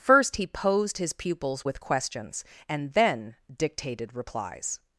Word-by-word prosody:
First 270 -1 +8
he 195 -3 -1
posed 200 +2 +2
his 175 -3 -1
pupils 140 -6 -3
with 135 -1 -3
questions 135 -3 -2 0.2
and 145 -2 -3
then 120 - +4
dictated 130 -5 -4
replies. 125 -3 -5
150 Hz, 130 wpm, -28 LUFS, 130-195 Hz, 0.2 s, First